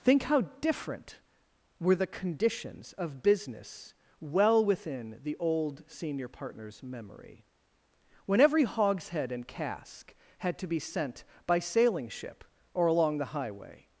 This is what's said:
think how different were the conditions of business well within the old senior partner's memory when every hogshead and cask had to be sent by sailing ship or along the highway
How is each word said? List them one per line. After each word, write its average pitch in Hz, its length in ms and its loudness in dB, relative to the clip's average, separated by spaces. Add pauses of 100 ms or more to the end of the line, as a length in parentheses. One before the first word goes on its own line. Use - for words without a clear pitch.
think 269 200 6
how 285 180 4 (200)
different - 580 -4 (600)
were 180 160 4
the 180 120 0
conditions 170 880 -4
of 147 280 -8
business 143 720 0 (260)
well 208 460 4
within 131 580 -2
the 151 140 -4
old 160 480 0
senior 139 420 -6
partner's 110 540 -12
memory 104 640 -14 (800)
when 196 160 4
every 294 220 6
hogshead 190 680 0
and 123 160 -6
cask - 680 -10 (240)
had 180 200 -4
to 185 80 -6
be 160 120 -2
sent 143 440 -4 (220)
by 170 140 4
sailing 185 500 2
ship - 340 -10 (300)
or 175 140 4
along 160 320 4
the 135 140 -4
highway 101 540 -8 (140)